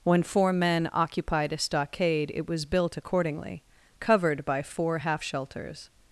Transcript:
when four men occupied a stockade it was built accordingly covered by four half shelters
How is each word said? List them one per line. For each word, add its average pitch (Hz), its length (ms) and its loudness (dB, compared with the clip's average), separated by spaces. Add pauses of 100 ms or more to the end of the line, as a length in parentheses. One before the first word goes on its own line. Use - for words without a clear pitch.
when 175 200 6
four 190 280 2
men 175 420 2
occupied 160 600 0
a 156 40 -6
stockade 151 760 0
it 151 140 -4
was 160 180 -2
built 175 320 0
accordingly 165 640 -2 (360)
covered 170 440 4
by 139 200 -2
four 165 360 -2
half 156 260 -2
shelters - 680 -8 (220)